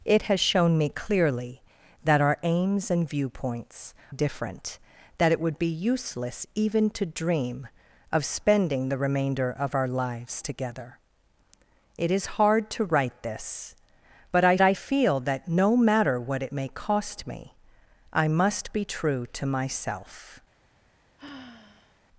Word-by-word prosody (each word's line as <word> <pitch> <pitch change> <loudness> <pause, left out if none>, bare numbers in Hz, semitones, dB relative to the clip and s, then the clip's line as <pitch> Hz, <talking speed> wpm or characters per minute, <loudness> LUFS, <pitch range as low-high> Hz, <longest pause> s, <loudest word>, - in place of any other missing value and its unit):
It 215 0 +5
has 200 -2 +2
shown 170 -4 +4
me 150 -2 +2
clearly 130 - -1 0.4
that 150 -2 +5
our 145 +1 +4
aims 185 +4 0
and 170 -3 +1
viewpoints 130 -4 -6 0.2
different 145 0 -5 0.4
that 165 -1 +4
it 165 - +3
would 165 -2 -2
be 165 0 -2
useless 215 - -3
even 215 0 +2
to 205 - -3
dream 155 -7 -3 0.4
of 160 -3 +1
spending 165 -12 +2
the 140 - -1
remainder 135 -2 -1
of 140 0 -3
our 130 -1 +1
lives 125 -1 -4
together. 125 -4 -8 1.0
It 170 +1 -1
is 195 +1 -1
hard 215 +1 +4
to 220 - -1
write 140 - 0
this, 115 -1 -8 0.6
but 180 0 +5
I 180 0 +7
I 190 0 +7
feel 235 - +1
that 135 +4 -3
no 190 +7 +4
matter 215 - +4
what 135 +2 -4
it 135 +2 -6
may 135 -1 -4
cost 210 - -4
me - - -12 0.6
I 155 0 +3
must 180 +6 +1
be 210 -1 -2
true 140 -9 -2
to 140 - -5
myself. 135 0 -5
155 Hz, 140 wpm, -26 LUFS, 130-190 Hz, 1.0 s, I